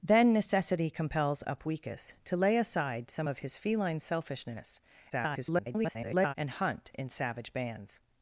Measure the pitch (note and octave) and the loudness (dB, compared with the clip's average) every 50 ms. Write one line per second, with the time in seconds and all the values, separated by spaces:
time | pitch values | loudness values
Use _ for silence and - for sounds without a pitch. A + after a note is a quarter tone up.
0 | - D#3+ G#3 A3+ A#3+ A#3+ A3+ G#3+ G3 - - F#3+ F#3 - F#3 E3 E3 D#3 - - | 6 6 8 8 8 8 6 4 4 4 2 2 4 2 2 2 0 -2 0 -2
1 | D#3+ D3 - D#3 D3 C#3+ D3 - - - C#3 - - D#3 D#3+ D3+ - A2 - - | -4 0 2 2 2 2 0 0 -2 -4 -6 -4 -4 -4 -4 -4 -6 -8 -8 -8
2 | - - - _ _ - F#3 F3 F#3+ G3 A3 A#3 A3 - - F3 D3 C#3 A#2+ A#2+ | -8 -10 -12 _ _ -4 0 2 4 4 4 4 2 2 2 0 0 0 -4 -6
3 | A#2+ - - - D#3 D3 C3+ - - C#3 - - - G#3 A3 A3 G3+ F3 D#3+ D#3 | -4 -4 -2 -2 0 -2 -4 -4 -4 -6 -6 -2 0 0 0 2 0 0 0 -2
4 | - - E3+ E3 D#3 - C#3 - - - A2+ G#2 - - - - _ _ - - | -2 -2 -2 -2 -2 -4 -8 -8 -6 -8 -10 -10 -10 -10 -12 -12 _ _ -20 -20
5 | - - - B2+ A#2 D#3 C#3+ C3+ B2+ - E3 F3 - - F3+ G#3+ A3+ - - A2+ | -14 -6 -4 -2 -2 -2 -2 -2 -2 0 0 0 0 0 -2 0 0 0 -2 -4
6 | A#2+ - - F#3 G3 - C#3 - D3+ C#3 B2 - G3 E3 G#2+ - _ - - - | -4 0 2 2 2 2 0 -2 -4 -6 -2 -2 -2 -2 -2 -4 _ -12 -10 -8
7 | C3+ B2+ - - C#3 A#2+ A#2 B2 A2+ - - B2+ B2+ A#2+ A2+ G2+ G2+ - - - | -6 -4 -2 -2 -2 -2 -4 -6 -10 -6 -6 -4 -4 -4 -8 -10 -10 -12 -12 -14
8 | _ _ _ _ | _ _ _ _